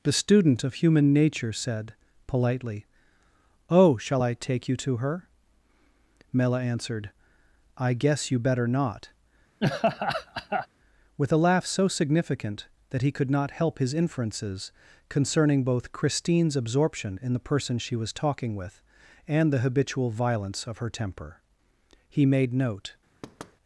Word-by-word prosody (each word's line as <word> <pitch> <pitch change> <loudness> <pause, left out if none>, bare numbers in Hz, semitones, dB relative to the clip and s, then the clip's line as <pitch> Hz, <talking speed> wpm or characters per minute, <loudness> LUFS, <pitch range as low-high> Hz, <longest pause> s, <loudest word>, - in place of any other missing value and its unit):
The 145 - +2
student 155 - +5
of 135 - -3
human 155 -4 +5
nature 145 -6 +3
said, 110 0 -5 0.3
politely, 120 -4 -2 0.8
"Oh, 170 -5 +8
shall 130 +4 -1
I 120 -1 +1
take 125 +1 -5
you 130 - 0
to 130 -4 -2
her?" 145 +8 -4 1.0
Mela 125 0 +2
answered, 115 -3 -5 0.7
"I 125 -1 0
guess 145 +4 +1
you 130 - +2
better 125 -1 +1
not!" 130 -3 -2 2.1
with 145 +1 0
a 160 0 +5
laugh 180 0 +4
so 195 0 +2
significant 145 - -1 0.2
that 130 - -3
he 145 +2 +2
could 140 -1 -2
not 140 0 +1
help 165 +1 -2
his 135 +1 -1
inferences 110 - -4 0.4
concerning 145 0 +3
both 125 -2 -2
Christine's 165 +1 +1
absorption 125 -5 -1
in 125 -1 -2
the 125 - -3
person 135 -4 -1
she 120 +2 -5
was 110 -4 -4
talking 130 -3 -3
with 95 0 -11 0.4
and 155 0 +2
the 130 -3 +1
habitual 135 -1 0
violence 115 -2 -3
of 115 - -10
her 120 -1 -5
temper. 95 -8 -9 0.7
He 145 - +3
made 135 -2 +3
note 120 -7 -3
130 Hz, 135 wpm, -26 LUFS, 120-145 Hz, 2.1 s, Oh